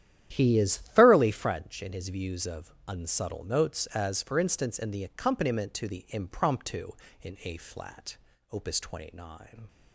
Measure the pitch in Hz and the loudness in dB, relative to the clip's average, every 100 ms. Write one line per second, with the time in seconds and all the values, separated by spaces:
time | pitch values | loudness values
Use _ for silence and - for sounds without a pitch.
0 | _ _ _ - 127 110 101 - - - | _ _ _ 2 4 6 4 0 2 10
1 | 247 185 113 - 120 82 - - 95 92 | 10 10 6 2 -4 -4 -8 -12 -8 -8
2 | 92 95 95 90 90 80 82 - - 90 | -6 -6 -4 -4 -6 -8 -14 -16 -10 -6
3 | 85 - 85 78 87 131 156 - - - | -2 -2 -2 -6 -2 0 0 0 -4 -2
4 | 196 190 - 143 180 - 127 - 110 101 | 0 -2 -2 0 0 0 -2 -4 -4 -6
5 | 95 - 254 262 147 113 98 - 113 98 | -8 -2 -2 0 0 0 -4 -6 -8 -8
6 | - 110 92 - 165 131 - 87 87 - | -8 -8 -6 0 0 0 -4 -8 -10 -16
7 | - - 95 95 95 82 - - 87 - | -20 -14 -14 -10 -10 -10 -12 -12 -12 -14
8 | - - _ _ _ 104 - - - 82 | -16 -16 _ _ _ -10 -4 -4 -4 -12
9 | 80 87 85 78 - 117 110 _ - | -12 -14 -16 -16 -18 -18 -20 _ -20